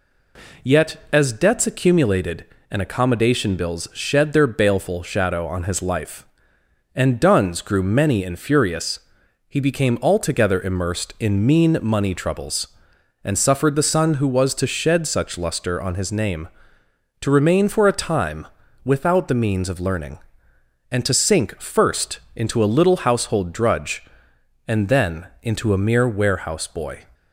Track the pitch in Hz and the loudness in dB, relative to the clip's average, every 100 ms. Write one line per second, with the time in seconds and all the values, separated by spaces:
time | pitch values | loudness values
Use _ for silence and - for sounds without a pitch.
0 | _ _ _ - - - 120 147 156 - | _ _ _ -20 -20 -10 2 2 2 -6
1 | - 147 139 110 185 240 - - 180 175 | 0 2 2 2 2 2 -2 2 4 4
2 | 120 95 87 82 - _ _ 101 92 - | 4 2 -2 -8 -14 _ _ -6 -4 0
3 | 127 117 117 123 107 90 87 85 - - | 0 2 2 2 -2 -2 -4 -6 -10 -10
4 | - 143 151 151 143 107 104 95 - 87 | 0 0 2 2 2 4 2 2 -2 -8
5 | 85 104 92 87 82 90 90 87 90 87 | -4 -2 0 -2 -4 -4 -4 -2 -2 -4
6 | 73 - - _ _ _ _ _ _ - | -6 -16 -20 _ _ _ _ _ _ 0
7 | 131 117 180 190 95 85 - 98 95 120 | 0 4 4 4 2 -4 -2 0 2 2
8 | 156 110 92 87 - 143 101 82 - - | 2 0 -2 -10 0 2 2 -2 -8 -10
9 | _ _ _ _ _ 139 139 131 131 117 | _ _ _ _ _ -4 -4 0 -2 0
10 | 143 208 - 123 104 95 95 92 87 90 | 0 0 0 0 2 2 -2 -2 -2 -4
11 | - - 110 98 117 160 165 160 110 107 | -8 -4 0 2 4 4 4 2 0 0
12 | 101 87 85 76 71 - - _ _ _ | -2 -4 -6 -6 -8 -8 -8 _ _ _
13 | _ _ 95 98 - 135 156 147 143 160 | _ _ -6 -2 0 2 2 0 0 0
14 | 160 147 139 123 135 - 135 - 160 170 | 0 0 0 2 0 -2 -4 -2 0 0
15 | 151 98 82 - 85 - 92 85 92 90 | 0 -4 -4 -6 -6 -4 -4 -4 -4 -4
16 | 92 104 107 82 80 _ - _ _ _ | -4 -2 -2 -4 -8 _ -20 _ _ _
17 | _ _ 139 143 151 190 202 226 202 - | _ _ 2 4 4 2 2 2 2 2
18 | - 156 82 76 - _ _ _ 127 135 | -4 -2 -2 -6 -14 _ _ _ -2 0
19 | 175 185 - 123 110 95 95 87 92 92 | 2 0 0 0 0 0 -2 -4 -4 -4
20 | 71 69 - _ _ _ _ _ _ 127 | -8 -16 -20 _ _ _ _ _ _ -4
21 | 120 123 - 190 104 - - - 156 - | 0 -2 2 2 2 -8 -4 2 2 0
22 | - - - - 113 120 104 123 175 180 | -8 -10 -16 -6 -2 2 2 4 4 2
23 | 123 120 - 110 87 82 113 82 76 - | 2 0 0 -2 -2 -2 0 0 -4 -10
24 | - - _ _ _ _ - 110 101 135 | -12 -20 _ _ _ _ -4 -2 2 2
25 | 95 80 90 - 120 107 110 95 104 120 | 0 -4 -14 -10 -6 -2 0 0 2 2
26 | 123 101 101 92 - 80 - 85 73 65 | 0 0 0 0 -6 -8 -8 -8 -10 -12
27 | - _ _ | -20 _ _